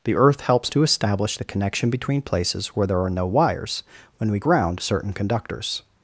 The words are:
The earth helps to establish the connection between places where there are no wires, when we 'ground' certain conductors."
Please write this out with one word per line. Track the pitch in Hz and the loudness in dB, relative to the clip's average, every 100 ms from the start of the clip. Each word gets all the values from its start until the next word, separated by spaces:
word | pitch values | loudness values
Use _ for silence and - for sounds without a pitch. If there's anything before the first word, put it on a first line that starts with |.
The | - | 0
earth | 90 135 143 | 4 4 4
helps | - 127 - | 2 2 2
to | 143 | 2
establish | 151 - 107 101 104 - | 2 2 0 0 -2 -4
the | |
connection | - 98 98 - 120 | -6 -2 -2 0 -2
between | 123 - 139 | -2 -2 -4
places | - 92 90 95 - | 0 -2 -2 -4 -4
where | - 98 | -2 0
there | 92 | 2
are | 92 | 0
no | 90 92 | 0 0
wires, | 113 160 - - - - - - _ | 2 2 0 -6 -10 -12 -20 -20 _
when | 107 | -2
we | 101 | 0
'ground' | 147 165 85 87 | 2 2 2 -2
certain | - 101 101 | -2 -2 -2
conductors." | - 101 117 - - - - _ _ | -4 -2 -2 -4 -10 -8 -10 _ _